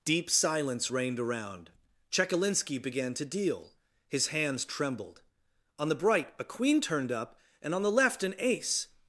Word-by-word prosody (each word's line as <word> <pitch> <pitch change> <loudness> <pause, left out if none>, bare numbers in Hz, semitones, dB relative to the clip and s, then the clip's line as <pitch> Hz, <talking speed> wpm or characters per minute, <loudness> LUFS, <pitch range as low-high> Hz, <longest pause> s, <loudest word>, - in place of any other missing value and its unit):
Deep 165 +2 +1
silence 145 -9 +3
reigned 125 -1 -2
around. 105 -8 -5 0.4
Chekalinsky 185 -7 +1
began 130 -1 -3
to 150 +4 -4
deal; 190 +7 -3 0.3
his 140 -1 +2
hands 150 -5 0
trembled. 135 -6 -5 0.6
On 150 0 -2
the 155 - +2
bright 215 +7 +2
a - - -6
queen 290 +5 +2
turned 145 - -1
up, 120 -1 -6 0.2
and 155 +4 -3
on 185 - -1
the 205 0 +2
left 255 -3 +4
an 190 0 -1
ace. 250 +3 +1
150 Hz, 160 wpm, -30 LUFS, 125-185 Hz, 0.6 s, left